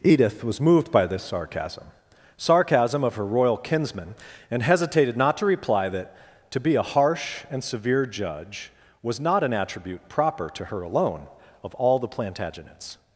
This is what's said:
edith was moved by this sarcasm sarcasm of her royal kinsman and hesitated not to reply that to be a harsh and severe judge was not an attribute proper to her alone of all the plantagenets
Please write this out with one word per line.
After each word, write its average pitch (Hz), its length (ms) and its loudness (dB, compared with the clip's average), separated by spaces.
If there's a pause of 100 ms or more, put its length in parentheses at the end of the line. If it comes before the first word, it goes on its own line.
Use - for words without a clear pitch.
edith 135 400 6
was 113 160 -4
moved 160 320 4
by 101 140 6
this 90 180 -6
sarcasm - 640 -8 (500)
sarcasm 143 680 4
of 120 120 0
her 107 100 -4
royal 120 300 2
kinsman 107 600 -4 (340)
and 120 140 -2
hesitated 156 520 2
not 139 220 2
to 214 80 -4
reply 110 440 0
that 92 220 -6 (380)
to - 100 -4
be 151 140 2
a 120 80 4
harsh - 680 0
and 131 120 -6
severe 127 440 0
judge 95 680 -8 (320)
was 113 160 -4
not 170 240 0
an 131 80 0
attribute 95 560 -6
proper 151 440 -2
to - 140 -10
her 90 200 -6
alone 87 420 -2 (380)
of 101 120 -12
all 127 220 4
the 123 100 -2
plantagenets 90 920 -8 (160)